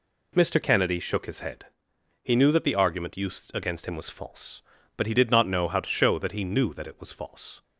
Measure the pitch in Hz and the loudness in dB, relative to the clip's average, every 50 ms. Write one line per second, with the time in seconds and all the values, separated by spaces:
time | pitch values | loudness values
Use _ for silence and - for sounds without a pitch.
0 | _ _ _ _ _ _ - 180 170 - - 156 - - 120 101 92 87 90 87 | _ _ _ _ _ _ 2 2 2 4 2 0 2 4 4 4 4 2 0 -2
1 | - - - 98 - - - - - 78 - _ - - _ _ _ _ _ _ | -2 -2 -2 -2 -2 -4 -10 -8 -8 -8 -10 _ -20 -20 _ _ _ _ _ _
2 | _ _ _ _ _ - 120 123 135 147 151 165 160 151 107 98 98 90 82 87 | _ _ _ _ _ 0 4 6 6 6 4 4 2 2 2 4 2 2 2 -2
3 | 85 85 - 92 98 95 - - - - - 98 - 90 87 82 - - 87 80 | -6 -6 -4 -4 -4 -4 -4 -6 -10 -8 -8 -4 -4 -4 -4 -4 -6 -6 -6 -6
4 | 78 - - - 90 - - - - - - - _ _ _ _ _ _ _ - | -6 -8 -8 -10 -12 -12 -10 -10 -10 -10 -10 -12 _ _ _ _ _ _ _ -4
5 | 110 107 110 123 127 113 120 117 101 92 92 90 87 82 87 95 - - - - | -4 0 2 2 4 4 4 4 4 4 2 0 0 2 0 -2 -2 -2 0 2
6 | 139 117 92 80 90 92 - 107 98 90 98 131 131 87 76 - 78 78 - _ | 2 2 2 2 -2 -4 -4 -4 -4 -2 0 0 0 0 -2 -6 -10 -10 -12 _
7 | - - - - 76 - - - - - - - _ _ _ | -14 -14 -10 -10 -12 -12 -10 -12 -12 -12 -12 -16 _ _ _